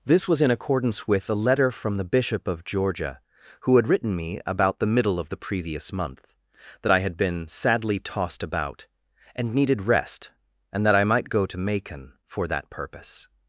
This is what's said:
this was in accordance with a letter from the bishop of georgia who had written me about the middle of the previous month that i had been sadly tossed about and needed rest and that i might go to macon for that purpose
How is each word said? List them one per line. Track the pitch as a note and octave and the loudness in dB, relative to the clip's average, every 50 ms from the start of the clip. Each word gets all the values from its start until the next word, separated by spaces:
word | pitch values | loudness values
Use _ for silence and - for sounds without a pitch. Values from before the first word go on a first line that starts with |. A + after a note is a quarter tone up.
| _ | _
this | A#2+ D#3 F#3 - | 4 2 2 4
was | - E3+ C3+ | 2 2 4
in | D3+ B2+ | 4 2
accordance | A#2+ A2+ - - C3+ C3 A#2+ B2 G#2+ - - | 2 0 0 0 0 2 2 0 -2 -2 0
with | - G#2 F#2+ - - | 0 0 0 2 -2
a | A2 | -2
letter | G#2 G#2+ B2 C3+ C#3+ C3+ B2+ | 0 2 2 4 4 2 2
from | A#2+ - - A2 G#2 | 0 -2 -4 -2 -2
the | G2 F#2 F2 | -2 -2 2
bishop | - B2+ B2 - A#2 F#2+ _ | 2 0 2 0 -4 -4 _
of | - F2 D#2+ - | -4 -6 -6 -6
georgia | - - F#2+ G2 G2 F2+ - E2 C#2 C2 - _ _ _ _ - - - _ | -4 -2 0 0 0 0 -2 -6 -8 -8 -12 _ _ _ _ -20 -20 -20 _
who | - B2+ B2+ | 2 4 4
had | A#2+ A2 | 4 6
written | A#2 D3+ - - A2 F#2+ | 4 0 0 0 -2 -2
me | F2 E2 E2 F2+ - - | -2 -4 -6 -6 -6 -6
about | - F#2+ F#2+ G2 F#2+ - _ | -4 0 2 2 2 2 _
the | A2 | 0
middle | G#2+ A2 B2 G#2+ G#2 F#2 F2 | 2 2 2 2 2 0 0
of | D#2+ - | -2 -4
the | - | -8
previous | - - - G#2 F#2 E2 E2+ D2+ D2 - - - | -10 -6 -4 -4 -4 -4 -4 -6 -4 -6 -6 -4
month | F#2+ F2 C#2 C2 _ _ _ _ _ _ _ _ _ - - - _ | -4 -4 -6 -6 _ _ _ _ _ _ _ _ _ -20 -20 -20 _
that | - F#2+ | 2 4
i | F#2+ F#2 | 4 4
had | F#2+ F#2+ E2+ | 4 -2 0
been | E2+ G#2 F2+ F2 E2+ E2 D#2 | 0 0 0 0 -4 -4 -4
sadly | - - - B2+ A2+ A#2 A2+ A2 G#2 F#2+ | -4 0 2 2 2 2 0 -2 -2 -2
tossed | _ - - G#2 F#2 E2+ - - | _ -6 -4 -4 -4 -4 -4 -8
about | - D#2+ D#2+ E2 D2+ C#2+ A#1+ - - _ _ _ _ _ _ _ _ - _ | -6 -6 -4 -4 -4 -6 -10 -14 -20 _ _ _ _ _ _ _ _ -14 _
and | - A#2+ A2+ A2 | -6 -4 0 2
needed | C3+ C#3+ B2+ C3+ G#2 F#2+ | 2 4 4 2 0 2
rest | G#2+ A#2 D#2 - - - - - - _ _ _ _ _ _ _ _ | 2 2 2 2 -2 -12 -12 -14 -18 _ _ _ _ _ _ _ _
and | - G2 G#2+ | -4 2 4
that | G#2+ G2+ | 4 4
i | G2 G2+ | 4 4
might | G#2 A2+ B2 - | 4 2 0 0
go | - - G#2+ F#2+ | 0 0 0 0
to | F#2 - | 0 -4
macon | F2+ F#2 G2+ G#2 G2+ _ - E2+ C#2 C2 C2 _ _ _ | -6 -4 -2 -2 -4 _ -8 -14 -14 -14 -18 _ _ _
for | _ - G#2+ F2+ | _ -6 -6 -4
that | D#2+ D#2+ C#2+ - _ | -2 -2 -6 -6 _
purpose | - - C#2+ - - - - - - - - _ _ _ _ | -10 -10 -10 -10 -10 -16 -16 -16 -16 -16 -18 _ _ _ _